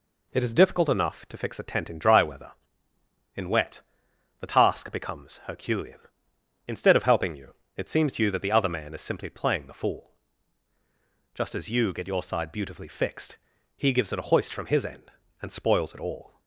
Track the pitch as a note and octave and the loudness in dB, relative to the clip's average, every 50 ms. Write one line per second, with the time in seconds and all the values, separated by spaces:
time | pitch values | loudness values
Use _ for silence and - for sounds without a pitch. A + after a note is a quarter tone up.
0 | _ _ _ _ _ _ - B2+ B2 A#2 A2+ C#3 F#3+ - - - E3 D3 B2 G2 | _ _ _ _ _ _ -2 -2 -2 2 6 4 4 4 4 -2 0 2 2 2
1 | F2 D#2+ - - - _ - - - A2 - - - - - A2 E2 - E2 E2 | 0 -2 -2 -8 -16 _ -10 -8 -8 -8 -6 -10 -10 -6 -6 -6 -6 -6 -10 0
2 | - A2 A2 G#2 F2 D2+ C#2 C#2 - - - _ _ _ _ _ _ _ _ _ | 4 6 6 6 6 4 -4 -12 -16 -18 -20 _ _ _ _ _ _ _ _ _
3 | _ _ _ _ _ _ _ - F#2 F2 G#2 A2+ - - - - _ _ _ _ | _ _ _ _ _ _ _ -8 -4 0 0 0 0 0 -8 -16 _ _ _ _
4 | _ _ _ _ _ _ _ _ - - - C3 A#2+ G2+ - - - - - G#2 | _ _ _ _ _ _ _ _ -12 2 6 6 6 6 4 0 -8 -6 -8 -6
5 | - - F2 D2+ C#2 - - - - - E2+ - - - A2+ G2+ D#2 B1 - - | -6 -6 -8 -10 -10 -14 -14 -10 -10 -10 -10 -8 -4 -2 -2 -2 -2 -8 -12 -20
6 | _ - _ _ _ _ _ _ _ _ _ _ _ - A#2 - - G3 F3+ A#2+ | _ -20 _ _ _ _ _ _ _ _ _ _ _ -8 -8 4 6 6 6 6
7 | - B2 A#2+ G#2+ - F2 D#2 C#2+ C2+ - - _ _ _ _ - F#2+ - - D#3 | 6 6 4 4 4 -2 -4 -8 -14 -20 -20 _ _ _ _ -8 -6 0 2 2
8 | D#3+ C#3+ - - A2 G#2 F#2 F2+ - G2 G#2+ A2+ G2+ F2+ E2+ D#2+ D2+ D2+ D#2 D#2 | 2 2 2 2 0 2 0 -2 -2 2 2 2 2 2 -4 -4 -6 -8 -10 -8
9 | - - G#2 F2 - F2 _ - - C3+ G#2 D#2 C#2 C2+ - - - G#2 E2 - | -6 -6 -6 -6 -6 -12 _ -2 -2 0 0 -2 -4 -10 -10 -4 -4 -4 -4 -6
10 | - _ _ _ _ _ _ _ _ _ _ _ _ _ _ _ _ _ _ _ | -14 _ _ _ _ _ _ _ _ _ _ _ _ _ _ _ _ _ _ _
11 | _ _ _ _ _ _ _ - G2 - - G2+ E2+ - A2+ B2 A#2 G2 E2+ - | _ _ _ _ _ _ _ -6 -6 -4 -4 -8 -6 -2 0 0 0 0 -2 -4
12 | F2+ F#2+ F#2+ F#2 - - F2+ E2+ E2 D#2 - G#2 G2 - E2+ - F#2+ D#2 - - | -6 -2 -4 -4 -2 -2 -4 -4 -4 -4 -4 -6 -6 -6 -8 -12 -14 -14 -4 -4
13 | C#3 G2+ - - - - - _ _ _ _ _ _ _ _ _ - C#3 B2+ B2 | -4 -4 -2 -8 -10 -10 -10 _ _ _ _ _ _ _ _ _ -2 2 2 2
14 | G#2+ - G#2 F#2 - - E3+ D3 - - - - - - C#3+ C#3+ G2+ F2+ - - | 0 0 -4 -6 0 2 2 2 2 -2 -6 -8 -4 -2 -2 0 0 -4 -10 -12
15 | _ - _ _ _ _ _ _ - - - - - F#2 G2+ F#2 E2 D2+ - - | _ -20 _ _ _ _ _ _ -10 -8 -8 -4 2 2 4 4 2 -2 -6 -8
16 | E2 F2+ D#2+ - - - _ _ _ | -8 -8 -8 -8 -14 -20 _ _ _